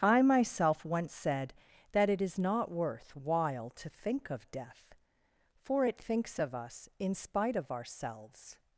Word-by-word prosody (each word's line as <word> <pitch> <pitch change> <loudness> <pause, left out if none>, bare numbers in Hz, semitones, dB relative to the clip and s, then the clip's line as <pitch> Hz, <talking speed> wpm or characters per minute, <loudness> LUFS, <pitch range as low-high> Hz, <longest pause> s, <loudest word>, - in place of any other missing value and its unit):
I 225 +6 +8
myself 215 -12 +5
once 170 -1 -2
said 135 -4 -2 0.4
that 205 -1 +5
it 200 -1 +2
is 190 -1 -1
not 205 +5 +1
worth 170 -4 -4
while 145 -5 0
to 160 - -12
think 235 - -4
of - - -8
death, - - -12 0.6
for 270 -1 +2
it 235 -3 +2
thinks 230 0 -2
of 145 -5 -1
us 120 0 -9
in 195 -1 -1
spite 210 +6 -1
of 135 - -3
ourselves. 115 -3 -9
170 Hz, 155 wpm, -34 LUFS, 145-220 Hz, 0.6 s, I